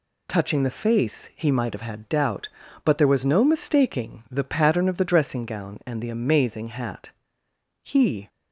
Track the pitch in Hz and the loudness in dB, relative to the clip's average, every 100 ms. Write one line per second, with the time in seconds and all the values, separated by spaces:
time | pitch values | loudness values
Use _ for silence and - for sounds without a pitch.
0 | _ _ - 185 151 147 135 - 214 233 | _ _ -2 -2 0 0 0 0 0 2
1 | 113 - - - 151 131 120 - 117 107 | 0 -4 -20 -2 0 2 0 -4 -8 -10
2 | 110 151 135 101 - - - - - 147 | -2 0 0 -2 -10 -16 -20 -4 0 4
3 | 143 135 135 160 269 311 - 285 269 135 | 4 4 2 4 4 0 2 2 2 -2
4 | 113 110 - 127 135 156 151 165 185 180 | -8 -12 -8 -6 -4 2 2 4 0 0
5 | 180 175 143 127 113 107 98 104 - 113 | 2 2 2 -4 -6 -6 -8 -10 -8 -6
6 | 117 117 123 156 123 107 113 113 117 - | -4 -4 2 2 2 -4 -8 -8 -8 -8
7 | - _ _ _ _ _ _ _ - 277 | -16 _ _ _ _ _ _ _ -2 2
8 | 233 104 101 _ _ | 2 0 -10 _ _